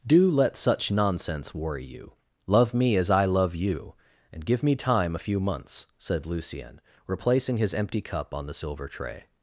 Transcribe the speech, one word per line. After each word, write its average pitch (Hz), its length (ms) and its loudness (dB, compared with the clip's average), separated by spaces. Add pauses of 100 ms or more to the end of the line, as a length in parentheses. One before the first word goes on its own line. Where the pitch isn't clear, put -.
"Do 175 240 6
let 135 260 2
such - 360 0
nonsense 92 600 0
worry 76 320 -6
you; 62 280 -16 (340)
love 110 260 4
me 120 220 2
as 92 140 2
I 98 160 4
love 92 300 2
you, 85 400 -4 (360)
and 80 140 -12
give 117 180 0
me 143 120 4
time 101 400 2
a - 40 -2
few 101 240 -2
months" 90 460 -6 (100)
said 78 300 -4
Lucien, 71 540 -8 (260)
replacing 123 500 0
his 107 160 0
empty 104 280 -2
cup 78 340 -8
on 71 120 -6
the 69 60 -8
silver 71 340 -8
tray. - 380 -12 (180)